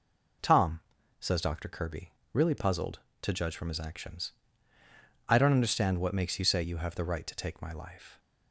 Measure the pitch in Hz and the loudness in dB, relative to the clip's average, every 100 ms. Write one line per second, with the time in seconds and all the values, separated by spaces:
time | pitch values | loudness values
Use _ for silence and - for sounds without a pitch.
0 | _ _ _ _ - 151 85 80 _ _ | _ _ _ _ 6 6 6 -2 _ _
1 | _ _ - 85 80 76 - - 82 82 | _ _ -2 0 0 -4 -8 -6 -6 -6
2 | 87 _ _ - 165 147 98 87 87 - | -12 _ _ 2 2 2 0 0 -4 -8
3 | _ _ - 92 82 - 85 80 80 - | _ _ -4 -2 -2 -2 -6 -4 -6 -8
4 | - 85 - _ _ _ _ _ - - | -12 -10 -12 _ _ _ _ _ -20 -20
5 | _ _ - 120 139 135 117 - 98 90 | _ _ 2 4 6 6 4 2 2 2
6 | 90 95 90 - 92 92 85 82 87 87 | 0 0 -2 -2 0 0 -2 -4 -4 -4
7 | 85 82 - - - - 85 80 80 - | -4 -4 -6 -8 -8 -8 -10 -10 -12 -16
8 | - - _ _ _ | -20 -20 _ _ _